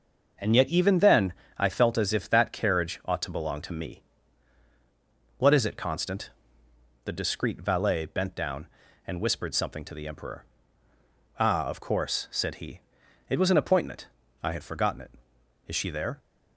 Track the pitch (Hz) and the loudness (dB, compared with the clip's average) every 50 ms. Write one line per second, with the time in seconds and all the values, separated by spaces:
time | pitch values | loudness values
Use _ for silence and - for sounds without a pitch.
0 | _ _ _ _ _ _ _ - 101 107 110 120 135 135 165 175 170 196 190 175 | _ _ _ _ _ _ _ -6 0 4 6 6 6 6 4 4 4 4 4 6
1 | 196 208 160 117 98 90 - - - _ _ - 95 98 - - 120 117 117 117 | 8 8 8 6 4 0 -4 -10 -20 _ _ -2 -2 -2 2 4 2 4 4 0
2 | 107 95 107 101 - - - 113 117 - - - - 104 92 90 85 82 - - | 0 2 0 -2 0 2 2 2 2 2 -2 -2 0 2 2 2 0 -2 -6 -10
3 | - - 90 87 - 92 82 87 78 78 73 76 - - 85 80 80 64 55 - | -4 -4 -2 -2 -2 -6 -4 -4 -4 -4 -4 -6 -6 -6 -6 -6 -6 -8 -10 -16
4 | _ _ _ _ _ _ _ _ _ _ _ _ _ _ _ _ _ _ _ _ | _ _ _ _ _ _ _ _ _ _ _ _ _ _ _ _ _ _ _ _
5 | _ _ _ _ _ _ _ _ 131 139 147 139 107 101 - - - 87 80 82 | _ _ _ _ _ _ _ _ 6 6 6 6 4 0 -4 -2 -4 -4 -2 -2
6 | - - 95 95 - - - _ _ _ _ _ _ _ _ _ _ _ _ _ | -2 -4 -6 -6 -8 -12 -16 _ _ _ _ _ _ _ _ _ _ _ _ _
7 | _ 104 87 - 92 - - - - 117 95 - 85 101 92 90 98 104 90 82 | _ -8 -6 -4 -4 -4 -4 -2 -2 -2 -2 -2 -2 0 0 2 2 2 0 0
8 | 80 78 _ 98 95 92 - - 82 73 69 71 82 - _ _ - _ _ _ | -2 -4 _ -4 -4 -4 -4 -4 -4 -4 -4 -8 -10 -14 _ _ -20 _ _ _
9 | _ - 92 87 101 113 - - 90 82 78 - 87 80 - 85 76 - 76 76 | _ -8 -6 -4 -2 -4 -4 -4 -6 -6 -4 -4 -4 -4 -6 -10 -12 -10 -12 -10
10 | 76 76 73 - - 64 - - - _ _ _ _ _ _ _ _ _ _ _ | -8 -10 -10 -8 -10 -10 -10 -10 -14 _ _ _ _ _ _ _ _ _ _ _
11 | _ _ _ _ _ _ _ - 110 110 92 82 73 65 - - - - 107 92 | _ _ _ _ _ _ _ 0 2 2 2 0 -2 -4 -6 -8 -4 -2 -2 -2
12 | 78 - - - - - - - - 82 76 - 82 78 85 - _ _ _ _ | 0 -2 -4 -8 -8 -8 -6 -4 -4 -4 -6 -8 -12 -14 -14 -16 _ _ _ _
13 | _ _ _ _ _ _ 131 147 185 175 190 156 - - 185 180 - 69 - - | _ _ _ _ _ _ 0 0 2 4 4 2 4 4 2 2 2 -2 -10 -12
14 | - - _ _ _ _ _ _ - 82 85 78 - - 82 80 107 104 - 64 | -16 -20 _ _ _ _ _ _ -4 -4 -4 -4 -8 -8 -2 0 0 0 0 -4
15 | 67 - - - _ _ _ _ _ _ _ _ _ - 78 - - 92 76 76 | -14 -16 -18 -20 _ _ _ _ _ _ _ _ _ -8 -6 -6 -4 -4 -4 -4
16 | 80 110 139 - _ _ _ _ _ _ _ | -4 -6 -6 -10 _ _ _ _ _ _ _